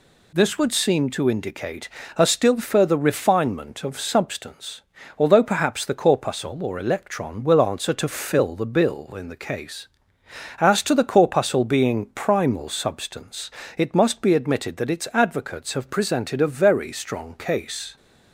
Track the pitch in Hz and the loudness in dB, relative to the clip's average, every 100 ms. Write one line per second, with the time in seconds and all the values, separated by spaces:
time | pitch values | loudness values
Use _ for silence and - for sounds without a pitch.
0 | _ _ _ 156 208 - 285 - - 170 | _ _ _ 2 2 2 0 0 0 2
1 | 139 127 131 110 95 - 85 82 - - | 0 2 0 0 -4 -8 -10 -10 -14 -16
2 | - - 170 - 240 240 - 214 185 160 | -10 2 2 4 2 2 2 4 4 4
3 | 147 - - 185 143 85 73 - 139 - | 2 2 2 4 2 -4 -10 -10 -10 -8
4 | - 226 175 - - - - - _ - | 0 2 2 -8 -14 -16 -16 -16 _ -20
5 | - - 147 208 240 175 151 - - 131 | -20 -2 6 6 6 0 -2 -4 -6 0
6 | 170 135 - - 78 143 139 90 104 190 | 2 2 -2 -8 -10 -8 -6 -4 -2 -4
7 | _ - 82 90 131 165 107 98 - - | _ -12 -10 -6 2 4 4 0 -4 -2
8 | 156 - - 147 90 87 113 139 151 73 | -4 -6 0 2 2 -2 -2 0 0 -2
9 | 78 101 87 82 - 101 76 - - _ | -12 -12 -12 -14 -10 -10 -10 -16 -18 _
10 | _ _ _ - - - 170 202 - 277 | _ _ _ -20 -18 2 2 4 2 0
11 | 247 202 170 156 - 135 113 135 127 117 | 4 4 6 2 0 0 2 2 2 0
12 | 101 - - 202 160 95 76 - 107 80 | -4 -6 0 2 2 -2 -6 -6 -6 -8
13 | - - - - - - - - 165 175 | -14 -14 -16 -16 -14 -16 -12 -4 0 4
14 | 226 - 208 160 135 135 95 85 123 170 | 2 2 2 2 2 -2 -2 -6 -4 -4
15 | - 226 220 143 - 82 - 139 127 190 | -2 0 0 -2 -8 -12 -8 -8 -4 -4
16 | 208 139 104 135 156 131 196 139 73 - | -2 -2 -4 -2 -2 2 2 2 -4 -10
17 | - 90 82 82 - 139 - - - - | -10 -10 -10 -10 -4 -4 -6 -12 -12 -18
18 | _ _ _ | _ _ _